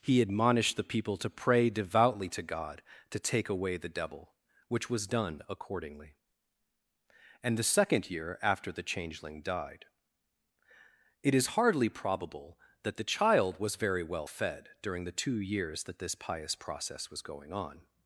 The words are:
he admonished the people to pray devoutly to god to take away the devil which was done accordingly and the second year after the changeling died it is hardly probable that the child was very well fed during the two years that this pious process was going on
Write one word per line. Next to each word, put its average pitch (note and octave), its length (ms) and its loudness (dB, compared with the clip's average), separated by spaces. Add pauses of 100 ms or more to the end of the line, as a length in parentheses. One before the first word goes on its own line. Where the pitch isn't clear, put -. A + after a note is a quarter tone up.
he B2+ 200 6
admonished A2+ 560 4
the G#2 60 -4
people G#2+ 340 -2
to G#2 120 -4
pray A#2+ 400 4
devoutly G#2+ 580 4
to - 140 -8
god D#2 400 -8 (280)
to G#2 100 -4
take - 300 0
away F#2+ 260 0
the F2 140 -8
devil D#2+ 440 -8 (360)
which A#2 200 -2
was G#2 180 -2
done G2 420 0
accordingly D2+ 680 -8 (1300)
and A#2 140 0
the A2+ 120 0
second F3 400 4
year E2 320 -6
after G2 300 2
the F2+ 120 -8
changeling D#2 580 -8
died D#2 460 -6 (1300)
it C3+ 140 4
is - 220 2
hardly F3 320 6
probable E2 680 -6 (260)
that G#2+ 120 -4
the A2 140 -4
child A2+ 500 4
was G#2 160 -2
very F#2 280 0
well D#2+ 260 -6
fed - 420 -6 (140)
during F2+ 220 -4
the F2 140 -6
two A#2+ 220 -2
years F#2+ 440 -4
that - 120 -12
this F2+ 160 -6
pious D#2+ 420 -6
process - 540 -10
was D2+ 140 -12
going D2 280 -12
on E2 360 -8 (180)